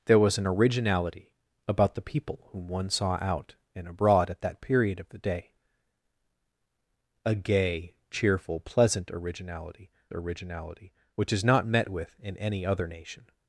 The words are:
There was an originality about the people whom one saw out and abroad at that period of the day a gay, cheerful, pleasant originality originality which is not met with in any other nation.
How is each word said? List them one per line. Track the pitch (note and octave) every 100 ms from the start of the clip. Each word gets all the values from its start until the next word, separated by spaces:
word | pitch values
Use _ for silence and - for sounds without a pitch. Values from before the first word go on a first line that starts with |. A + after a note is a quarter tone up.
There | - A2
was | G#2 -
an | F#2+
originality | F#2 B2 B2 A2 F#2 F2 F#2+ - _ _ _ -
about | G#2 G2+
the | -
people | - D3 - - -
whom | F#2+ F2
one | F2+ F#2+
saw | - G2 F2+
out | F#2+ E2 - _ _
and | G2 E2+
abroad | F2 G#2 G2 F2
at | F2
that | F2+ -
period | - B2+ G#2+ F#2
of | F#2+
the | -
day | G2+ F2+ - _ _ _ _ _ _ _ _ _ _ _ _ _ _ _ _ _
a | A2+
gay, | G#2+ F#2 G2 F#2 E2 E2+ _ _
cheerful, | - G#2+ F#2+ - E2
pleasant | - - A#2 G2 F2+
originality | F2 F2 F2+ F#2 E2 D#2+ - F#2+ _ _
originality | E2+ F2 F2 F2+ E2 E2 E2 F#2+ _ _ -
which | G#2
is | G#2
not | A2+ C3 G#2+
met | A2+ -
with | F#2 - _
in | G2+ F#2
any | G#2+ G2
other | F#2 F#2+ E2+
nation. | E2 E2 - A#2+ _